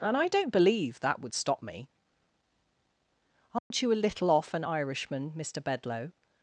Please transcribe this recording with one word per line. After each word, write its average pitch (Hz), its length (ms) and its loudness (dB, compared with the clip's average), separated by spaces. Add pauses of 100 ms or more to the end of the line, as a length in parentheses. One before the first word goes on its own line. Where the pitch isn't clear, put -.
And 220 160 0
I 320 100 2
don't 370 240 0
believe 180 500 4
that 135 180 -2
would 123 160 -10
stop - 260 -2
me." 107 260 -12 (1700)
"Aren't - 300 -4
you 240 80 4
a 214 120 2
little 185 280 2
off 156 240 4
an 160 80 -2
Irishman, 147 760 -4
Mister 156 260 -8
Bedloe 123 520 -4 (300)